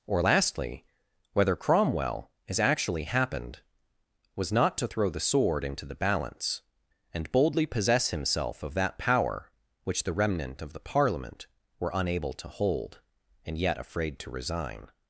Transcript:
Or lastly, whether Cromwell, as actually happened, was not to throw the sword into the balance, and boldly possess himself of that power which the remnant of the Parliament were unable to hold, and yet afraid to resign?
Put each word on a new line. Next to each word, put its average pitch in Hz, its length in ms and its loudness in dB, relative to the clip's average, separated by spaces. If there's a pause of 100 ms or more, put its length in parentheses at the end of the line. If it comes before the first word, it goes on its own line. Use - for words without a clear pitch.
Or 92 160 2
lastly, 87 640 0 (480)
whether 95 220 4
Cromwell, 85 760 2 (160)
as 92 120 -2
actually 107 440 2
happened, 71 580 -2 (720)
was 95 180 -2
not 143 240 4
to 123 100 -2
throw 107 260 0
the 78 100 -6
sword 87 440 2
into 69 220 -6
the 69 80 -10
balance, 87 680 -2 (520)
and 82 180 -4
boldly 156 340 4
possess 117 440 2
himself 69 520 -2
of 73 120 -6
that 92 240 -2
power 80 520 0 (340)
which - 200 -2
the 90 80 -2
remnant 82 500 0
of 76 100 -10
the - 80 -10
Parliament 92 680 -2 (340)
were 87 140 0
unable 87 400 0
to - 140 -12
hold, 78 520 -2 (440)
and 80 140 -4
yet 82 200 2
afraid 78 420 -4
to - 100 -10
resign? 64 580 -6 (220)